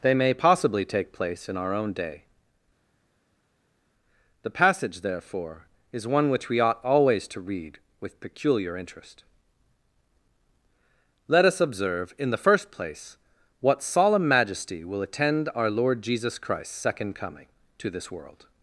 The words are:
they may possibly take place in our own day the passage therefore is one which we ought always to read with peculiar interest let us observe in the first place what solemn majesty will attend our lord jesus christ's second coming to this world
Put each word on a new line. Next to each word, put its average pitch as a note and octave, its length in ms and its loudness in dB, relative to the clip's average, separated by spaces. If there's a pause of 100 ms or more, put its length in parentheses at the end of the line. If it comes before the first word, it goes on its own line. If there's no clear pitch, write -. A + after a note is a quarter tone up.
they C3 140 4
may C3 180 2
possibly B2+ 500 4
take G2 300 -4
place F2 340 -6
in F#2+ 100 -6
our F#2 160 -4
own G#2 200 -4
day D#2+ 320 -10 (2250)
the A2+ 80 -6
passage F3 500 2
therefore F2 680 -8 (240)
is A2+ 160 -10
one C#3+ 220 2
which C3 200 0
we A#2+ 120 2
ought A#2 240 2
always C3 440 4
to - 120 -10
read F2 380 -8 (220)
with - 200 -12
peculiar G2+ 560 -2
interest - 480 -16 (2000)
let F3 180 6
us F3+ 140 2
observe F#2+ 580 -2
in C3+ 120 -2
the A2+ 60 0
first - 340 4
place - 460 -12 (440)
what C3+ 220 2
solemn F#3+ 460 2
majesty G2+ 560 0
will G2 160 -6
attend D3 540 -2
our A2+ 160 0
lord A#2+ 320 0
jesus A#2 360 -4
christ's - 380 -6
second G#2 380 -4
coming D2+ 320 -12 (320)
to - 100 -8
this F2 240 -10
world D2 320 -16 (180)